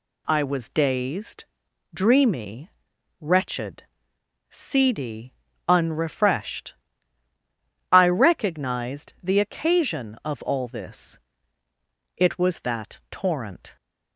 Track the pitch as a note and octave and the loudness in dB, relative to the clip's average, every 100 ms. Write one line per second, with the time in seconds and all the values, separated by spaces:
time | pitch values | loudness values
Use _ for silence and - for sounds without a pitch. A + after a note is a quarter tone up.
0 | _ _ - D#3 C#3 C3+ - - C#3 B2+ | _ _ -2 -2 0 -4 -2 0 2 0
1 | B2+ E3+ A3 - - _ _ _ _ E3 | -4 -6 -10 -14 -18 _ _ _ _ 0
2 | G3 C4+ C4+ C#3 G#2+ A2+ D#3+ _ _ _ | 4 6 4 0 -6 -10 -14 _ _ _
3 | _ _ D3+ F#3 - - G#2 - _ _ | _ _ 0 0 2 -6 -6 -8 _ _
4 | _ _ _ _ _ - - C4+ C4 F#3+ | _ _ _ _ _ -10 -2 2 2 0
5 | B2 A2 B2 _ _ _ - F3+ E3 D#3 | -6 -8 -12 _ _ _ 2 4 4 -2
6 | E3 - G3+ B2 - - - _ _ _ | -4 2 2 2 -4 -12 -14 _ _ _
7 | _ _ _ _ _ _ _ _ _ F#3 | _ _ _ _ _ _ _ _ _ 6
8 | F3+ F3+ C#4+ E4+ G3 D#3 C3+ B2 A#2+ C#3+ | 6 4 4 4 -2 -2 -4 -2 -4 -6
9 | - _ F3 G3 G#3 - D#4+ F4 D4 D3 | -12 _ 0 0 0 -2 0 2 0 -4
10 | A2 G#2+ - C#3+ - C3+ B2 A#2+ F#2 - | -8 -8 -6 -4 -4 -4 -4 -6 -10 -10
11 | - - _ _ _ _ _ _ _ _ | -10 -12 _ _ _ _ _ _ _ _
12 | _ _ F3+ - F3+ - B2+ A2+ G#2+ - | _ _ 0 2 -2 0 -4 -4 -6 -16
13 | _ - F#3+ D#3 G#2+ F2 - _ _ _ | _ -4 -2 -2 -6 -10 -18 _ _ _
14 | _ | _